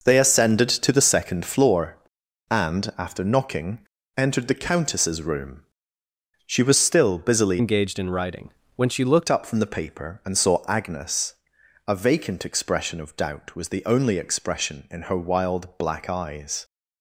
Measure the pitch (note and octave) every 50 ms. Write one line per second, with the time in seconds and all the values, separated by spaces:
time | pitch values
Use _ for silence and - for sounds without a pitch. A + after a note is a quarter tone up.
0 | _ B2 B2+ C3 C3+ - - - A#2 A2+ A2 G#2 B2 A#2+ - - - - C3 C#3
1 | B2+ A2 G2 F2 - - F#2 F2 E2+ - - - C#3 B2+ F#2+ F2 D#2 D#2+ - _
2 | _ _ _ _ _ _ _ _ _ _ A2+ A2 F2+ D#2 E2 F#2+ G2+ G#2+ - -
3 | - - - - F#2 G2 A#2+ C3+ C3 - - D#2 D2+ F2+ A2 - _ _ _ _
4 | _ _ _ - C3+ C#3 C3 - A#2+ A#2 C3+ - - - F3 F3 D#3+ - - F2+
5 | - E2+ E2 D#2+ D2+ D#2+ D2+ C#2 C2+ C2+ C2 D2 _ _ _ _ _ _ _ _
6 | _ _ _ _ _ _ _ _ _ - - - B2 C3+ C3+ - - - - E3+
7 | C#3 G#2 F2+ E2+ - - A#2+ A2 G#2+ G2 F2+ F2+ A#2+ G#2+ G#2+ G2+ G2+ F#2+ - -
8 | F#2+ F#2 F2+ F#2 F2+ F2+ E2+ - - - _ _ _ _ _ - B2 B2 - -
9 | B2+ B2+ D3 E3 - - C#3+ - - - - A2 G#2+ G2+ - F#2 D#2+ D2+ _ -
10 | C#2+ E2 F2+ - _ F#2 F#2+ - - G2 F2 - - - G2+ A2 G#2 - E2+ C#2
11 | C#2+ - - - - - _ _ _ _ _ _ _ _ _ _ _ - G2+ F#2
12 | G2+ B2 D3 - - - F#2+ E2+ - - - - - - F#2 D#2 - - - E2
13 | D#2 - _ - F2+ D2+ D2 D2 _ - - F2 E2+ - - G2 - - A#2 C3
14 | C#3 A#2+ G2+ E2+ - - - - _ F2+ E2 - - - D2+ C#2 - _ - E2+
15 | E2 - G2 F2+ E2+ F2 F2+ F#2 F#2 F2+ F2+ F2+ F2 F2+ _ _ E2+ D#2+ D#2 D2
16 | - - F2+ F2+ F2 D2+ D2 D2+ D2 C#2+ - - - _ _ _ _ _ _ _